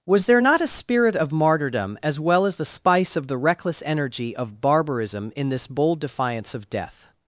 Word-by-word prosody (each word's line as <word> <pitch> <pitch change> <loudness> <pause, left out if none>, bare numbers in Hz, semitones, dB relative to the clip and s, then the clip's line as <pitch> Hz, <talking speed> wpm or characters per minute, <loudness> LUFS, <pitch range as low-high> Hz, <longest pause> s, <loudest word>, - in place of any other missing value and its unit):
Was 195 0 +4
there 240 +2 +6
not 290 +6 +5
a 330 - +1
spirit 240 -4 +1
of 155 -2 0
martyrdom 145 -10 0
as 150 -1 -2
well 175 +5 +3
as 195 - -3
the 155 -3 -6
spice 180 +3 +1
of 150 -5 -3
the 135 -1 -4
reckless 165 +3 -1
energy 135 -6 -3
of 110 -4 -8
barbarism 115 -8 0
in 140 -1 -3
this 130 -2 -4
bold 155 +5 0
defiance 120 -5 -5
of 105 -5 -11
death? - - -9
150 Hz, 200 wpm, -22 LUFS, 125-175 Hz, -, there